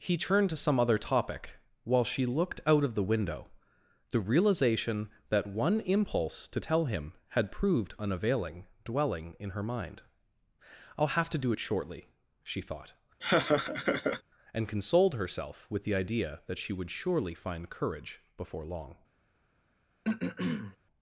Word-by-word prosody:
He 175 Hz, -1 st, +1 dB
turned 195 Hz, +4 st, +4 dB
to 160 Hz, -, -1 dB
some 145 Hz, -3 st, +4 dB
other 120 Hz, -2 st, +5 dB
topic, 105 Hz, -, -1 dB, 0.2 s
while 125 Hz, +1 st, +4 dB
she 125 Hz, +2 st, 0 dB
looked 155 Hz, +9 st, 0 dB
out 150 Hz, -1 st, +6 dB
of 125 Hz, -6 st, 0 dB
the 100 Hz, -1 st, 0 dB
window, 105 Hz, -8 st, -1 dB, 0.6 s
the 110 Hz, -2 st, 0 dB
realization 120 Hz, -, +3 dB, 0.2 s
that 105 Hz, -1 st, +3 dB
one 115 Hz, -, +1 dB
impulse 190 Hz, -, 0 dB
to -, -, -3 dB
tell 160 Hz, 0 st, +2 dB
him 80 Hz, -, -4 dB, 0.2 s
had 110 Hz, -5 st, +2 dB
proved 175 Hz, -, +1 dB
unavailing 105 Hz, -1 st, -1 dB, 0.2 s
dwelling 115 Hz, -, -1 dB
in 100 Hz, -1 st, -7 dB
her 100 Hz, +1 st, -5 dB
mind. 120 Hz, +1 st, -5 dB, 1.0 s
"I'll 150 Hz, +2 st, +3 dB
have 165 Hz, -, +1 dB
to 160 Hz, -, -1 dB
do 130 Hz, -4 st, +1 dB
it 110 Hz, -, +1 dB
shortly," -, -, -4 dB, 0.3 s
she -, -, -4 dB
thought, -, -, -11 dB, 1.6 s
and 110 Hz, -1 st, -2 dB
consoled 150 Hz, -, +5 dB
herself 95 Hz, -7 st, -5 dB
with 100 Hz, -1 st, -3 dB
the 105 Hz, -, 0 dB
idea 105 Hz, +4 st, -1 dB
that -, -, -5 dB
she -, -, -3 dB
would 90 Hz, -2 st, -6 dB
surely 160 Hz, -, -1 dB
find 85 Hz, -1 st, -8 dB
courage -, -, -5 dB, 0.2 s
before 75 Hz, 0 st, -9 dB
long. 80 Hz, -4 st, -9 dB
115 Hz, 145 wpm, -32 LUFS, 100-150 Hz, 1.6 s, out